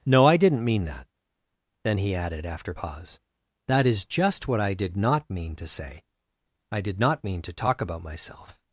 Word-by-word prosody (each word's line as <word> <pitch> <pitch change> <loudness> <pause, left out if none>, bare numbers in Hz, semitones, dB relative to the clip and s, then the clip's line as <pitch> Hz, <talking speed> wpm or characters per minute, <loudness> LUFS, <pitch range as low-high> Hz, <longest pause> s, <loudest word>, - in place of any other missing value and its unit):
"No, 130 0 +8
I 160 +3 +8
didn't 175 -11 +5
mean 110 -6 +1
that." 65 -5 -11 0.8
Then 105 -2 +1
he 100 -1 -1
added, 85 -3 -5
after 85 -1 -8
pause, 85 +2 -10 0.5
"That 130 0 +4
is 105 -6 +2
just 180 - +2
what 115 -4 +1
I 100 -1 0
did 95 -1 -4
not 135 +9 +2
mean 85 -4 -7
to 85 - -11
say. 75 - -4 0.7
I 105 -1 -2
did 100 -1 -5
not 135 +2 +2
mean 90 -4 -5
to 90 - -8
talk 125 +8 0
about 85 -1 -5
myself. 80 0 -8
100 Hz, 195 wpm, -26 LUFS, 85-130 Hz, 0.8 s, No